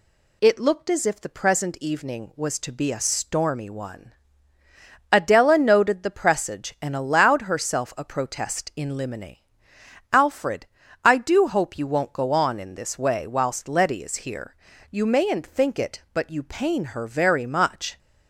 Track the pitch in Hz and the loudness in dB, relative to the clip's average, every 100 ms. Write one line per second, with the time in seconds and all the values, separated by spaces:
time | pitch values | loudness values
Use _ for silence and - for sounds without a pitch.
0 | _ _ _ _ 220 - 254 311 - 339 | _ _ _ _ 4 4 0 0 -2 -2
1 | 208 - - - 196 185 185 - 151 151 | -2 -6 -14 -2 0 0 -2 -6 -6 -6
2 | 135 120 110 - 151 - - 123 143 117 | -6 -10 -12 -8 -6 -6 -10 -4 -4 -2
3 | - - - 156 160 127 104 104 101 92 | -4 -4 -2 -2 -2 -4 -8 -10 -12 -14
4 | 120 _ _ _ _ _ _ _ - - | -20 _ _ _ _ _ _ _ -20 -20
5 | _ 208 160 220 262 320 254 208 202 190 | _ 2 6 6 8 4 6 6 4 -2
6 | 202 - 180 156 - 101 - - 147 139 | -6 0 2 2 -4 -10 -12 -10 -8 -6
7 | 135 156 214 285 202 165 - 135 123 - | 0 4 6 4 0 -4 -2 -4 -4 -12
8 | 147 - 131 - 107 - - - 143 135 | -8 -6 -6 -6 -8 -8 -10 -8 -6 -6
9 | 131 117 92 62 _ _ _ _ - - | -6 -8 -14 -18 _ _ _ _ -20 -20
10 | _ 254 285 - 139 95 - _ _ - | _ 2 2 -2 -8 -8 -12 _ _ 0
11 | 233 254 233 370 349 202 175 - 143 147 | 2 4 4 2 4 0 -2 -6 -2 -2
12 | 139 - 131 151 143 113 92 92 117 - | -2 -4 0 2 2 -2 -10 -12 -10 -4
13 | 135 113 82 127 127 - - 151 180 107 | -2 -2 -4 -2 -2 -4 -4 0 0 -2
14 | 71 - - 87 - _ _ - _ 202 | -8 -10 -10 -10 -12 _ _ -20 _ -4
15 | 214 254 403 226 - - 277 185 113 - | 0 2 0 -4 -6 -2 -2 -2 -8 -8
16 | _ 165 156 156 139 - 285 330 143 117 | _ -6 -6 -8 -8 -6 -4 -4 -4 -8
17 | 117 127 180 156 120 156 185 - - - | -8 0 2 2 -2 0 0 -2 -14 -14
18 | _ _ | _ _